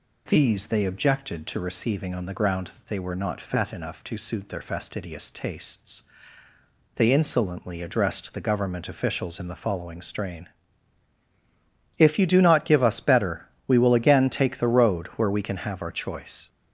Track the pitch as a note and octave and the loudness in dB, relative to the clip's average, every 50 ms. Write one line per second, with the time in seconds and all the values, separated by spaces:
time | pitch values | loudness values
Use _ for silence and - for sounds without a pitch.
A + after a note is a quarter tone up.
0 | _ _ _ _ _ - G3+ D#3+ C#3+ A#2+ G#2+ F#2+ - - A2+ G#2+ G2+ F#2+ F#2 - | _ _ _ _ _ 2 4 4 4 4 2 0 0 0 0 0 0 -2 -4 0
1 | - C#3+ C3+ - - - E2+ D#2+ D#2 - - G#2 F2+ F2+ - - - A#2 G#2 F2+ | 0 0 0 0 -4 -10 -10 -8 -8 -6 -6 -6 -2 0 -2 0 0 -2 -2 -2
2 | G2 F#2 F2+ F2+ F2+ F2+ F#2+ - A2 G2 F#2+ F#2 F#2 - - - _ - G#2+ G2 | -4 -6 -6 -6 -6 -6 -4 0 0 0 0 -2 -4 -8 -12 -20 _ -6 -6 -4
3 | F2+ F2+ F2+ F#2 G2 F#2 C#2+ - - - - B2 G#2 - - F#2 E2 E2 D#2+ - | -4 -4 -4 -4 -4 -4 -6 -8 -8 -2 -2 -2 0 -2 -4 -10 -10 -10 -12 -12
4 | _ - A2+ G#2 - - - G2+ G2 - - F2 - - - F2 - - - G#2 | _ -8 -6 -4 -4 -4 -4 -4 -6 -6 -10 -10 -6 -6 -4 -4 -4 -4 -6 -8
5 | F2 E2+ D#2 D2+ - - - - - G#2 E2 D#2 - - - - _ - - - | -8 -8 -6 -6 -6 -6 -4 -6 -8 -6 -4 -2 -2 -2 -2 -4 _ -8 -8 -8
6 | - _ _ - - - - - - _ _ _ _ _ _ _ _ _ _ - | -8 _ _ -20 -20 -20 -20 -20 -20 _ _ _ _ _ _ _ _ _ _ 2
7 | A2+ A2+ C3 D3+ D#3 - - - G#2+ F2+ F2+ F2 - F2+ F2 E2+ F2 E2+ - A#2 | 2 4 4 4 2 2 2 0 0 -2 -6 -10 -10 -10 -8 -8 -8 -4 -2 0
8 | G2+ F#2 - - - - - G#2 F2 A2+ G#2+ G2+ G2+ F#2 F2+ F2+ E2+ - G#2+ - | 0 0 0 -4 -6 -6 -10 -6 -2 -2 -2 0 -2 -4 -4 -6 -8 -10 -8 -4
9 | - A#2+ - - G2+ F2 D#2+ - F2+ F2 E2+ - - A2+ G2+ F2+ F2 F2 E2+ E2+ | -4 -2 -2 -4 -6 -6 -6 -8 -8 -10 -10 -6 -4 -4 -4 -4 -6 -10 -10 -6
10 | - - - - G2+ F#2 F2 D#2+ E2+ - _ _ _ _ _ _ _ _ _ _ | -8 -6 -4 -4 -6 -6 -8 -12 -16 -18 _ _ _ _ _ _ _ _ _ _
11 | _ _ _ _ _ _ _ _ _ _ _ _ _ _ _ _ _ _ _ - | _ _ _ _ _ _ _ _ _ _ _ _ _ _ _ _ _ _ _ 4
12 | D#3+ D3+ - - F#3+ D#3 F3+ F#3 F#3 F3 E3 D3+ - - D3+ C3+ B2+ A2+ - - | 4 6 6 2 2 4 6 6 6 6 4 4 4 4 4 4 6 2 2 2
13 | - - C3 A#2+ G#2+ F2+ E2 - - _ _ _ _ - C3 A#2+ B2 B2 B2 A#2+ | 2 4 4 4 2 0 -4 -8 -12 _ _ _ _ 2 4 6 6 6 4 4
14 | A#2 D3 C#3+ C3+ C3 C3 - - C#3 B2 - - B2 A#2+ A#2 B2+ A#2+ G#2+ F#2 E2 | 6 4 4 6 4 0 0 0 0 -2 0 -2 -2 2 4 4 4 4 2 -2
15 | E2 - - - A2+ G2+ G2+ G#2 G2+ - G2+ F#2 - G#2 F#2+ F2 F2+ E2+ - - | -6 -10 -4 -2 -2 0 0 -2 -2 -4 -6 -6 -6 -8 -8 -6 -8 -8 -8 -8
16 | - - E2 - - - - - - - _ _ _ _ | -8 -8 -8 -10 -8 -4 -4 -4 -4 -6 _ _ _ _